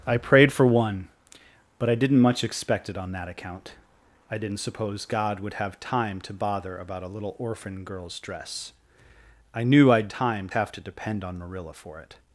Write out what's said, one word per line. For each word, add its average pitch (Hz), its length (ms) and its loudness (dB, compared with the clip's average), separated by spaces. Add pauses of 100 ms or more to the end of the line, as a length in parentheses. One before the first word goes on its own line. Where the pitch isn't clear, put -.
"I 120 120 2
prayed 139 340 8
for 139 140 6
one, 110 420 2 (720)
but 117 100 0
I 120 60 4
didn't 131 260 4
much 123 220 4
expect - 460 -4
it 92 80 -8
on 92 140 -8
that 90 160 -8
account. - 460 -14 (560)
I 110 80 -6
didn't 104 220 -6
suppose 104 460 -6
God 107 340 -2
would 101 160 -10
have 101 240 -6
time 107 420 -4
to - 120 -14
bother 95 440 -4
about 92 260 -10
a 92 40 -10
little 101 300 -8
orphan 104 460 -8
girl's 90 360 -12
dress. - 520 -12 (800)
I 113 100 -4
knew 135 280 8
I'd 110 180 4
time 101 440 -4
have 107 200 0
to - 80 -14
depend 98 440 -8
on 90 140 -8
Marilla 87 360 -12
for 80 260 -16
it. - 160 -20 (180)